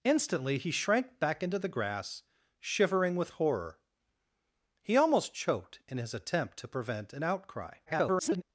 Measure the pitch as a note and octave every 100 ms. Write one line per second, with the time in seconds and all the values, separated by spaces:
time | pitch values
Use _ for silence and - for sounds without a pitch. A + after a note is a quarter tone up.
0 | B3 D4+ - D#3+ C3 C#3 - C#3 - A3+
1 | B3+ _ D3+ D#3 F3+ G3 F#3+ C#3 G2+ G#2
2 | - - _ _ _ _ - - F#3+ F#3+
3 | F3+ F3+ E3+ - D#3 A2+ E2 - _ _
4 | _ _ _ _ _ _ _ _ - A#3+
5 | D#4+ C4 - - - A2 F2+ - - B2+
6 | A#2 A2+ - F3 B2 - - C3 A#2+ G#2+
7 | G#2 C#3+ E3 F#3+ - A#2 E2+ - - -
8 | E3+ F#3 - F3+ -